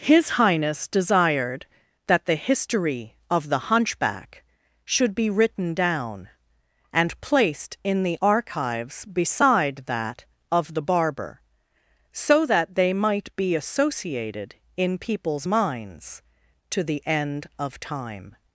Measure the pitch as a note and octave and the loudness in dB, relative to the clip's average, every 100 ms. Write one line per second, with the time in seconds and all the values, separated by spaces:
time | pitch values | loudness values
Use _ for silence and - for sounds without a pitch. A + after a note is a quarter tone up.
0 | - D#4+ D#4 - A3 D#3+ D3+ D3+ - G3 | 8 6 6 2 4 4 0 -4 -2 0
1 | F3 G3 E3+ D3 B2 C3 - _ _ _ | 4 4 4 2 -2 -6 -14 _ _ _
2 | - F3 - D#3 - C4 - A3 E3 B2+ | 2 2 2 -2 2 0 0 -2 0 -4
3 | A2+ _ _ F3 D3 C#3 - A3 A3+ - | -10 _ _ -2 0 -2 2 2 2 0
4 | A2 F#2+ - - _ _ _ _ - - | -2 -2 -14 -20 _ _ _ _ -4 0
5 | B3 F#3+ A3 G3 A3+ - F3 E3 F3 D#3+ | 0 0 0 2 2 0 -4 0 0 0
6 | A#2 G2+ F2+ _ _ _ _ _ _ E3 | -4 -8 -14 _ _ _ _ _ _ 0
7 | E3+ - - C#4+ G3 C#3+ - - G3 G3 | 0 -2 0 2 2 0 -12 -6 -2 0
8 | F#3 E3 G3+ G#3+ - E3 B2+ A#2 A#2+ - | 0 2 2 2 0 -4 -2 -2 -6 -12
9 | - F3+ E3+ - C#4 G#3+ C#3+ C3+ C3 A#2+ | -6 -2 -2 4 4 4 2 -4 -4 -2
10 | A2+ B2 - _ _ E3+ D#3 D#3 D3 F3+ | -2 -6 -18 _ _ 0 0 -4 0 2
11 | D#3+ C3+ E2 - _ _ _ _ _ _ | 2 -2 -10 -12 _ _ _ _ _ _
12 | _ - - D4+ D4+ F#3+ E3 F#3 F3+ F#3+ | _ -8 2 2 4 2 2 0 0 2
13 | G#3+ G3+ - - F#3 D#3+ - - D4 - | 0 -2 -6 -4 -2 -2 -2 -2 -2 -2
14 | F3 B2+ A2 G#2 G2+ - _ - F#3 F#3 | -6 -6 -6 -8 -12 -14 _ -4 -2 -2
15 | - G#3 E3 D3 F3+ A3 F#3 B2 G#2 F2+ | -4 -4 -2 -4 0 0 0 -4 -10 -14
16 | - - _ _ _ _ _ - D#3 D3 | -16 -18 _ _ _ _ _ -4 -2 -4
17 | - D#3 D3 C#3+ - - C#3+ - - C#3+ | -2 -2 -2 -6 -10 -8 -8 -8 -10 -8
18 | A#2+ G2+ F#2+ - _ | -8 -10 -14 -20 _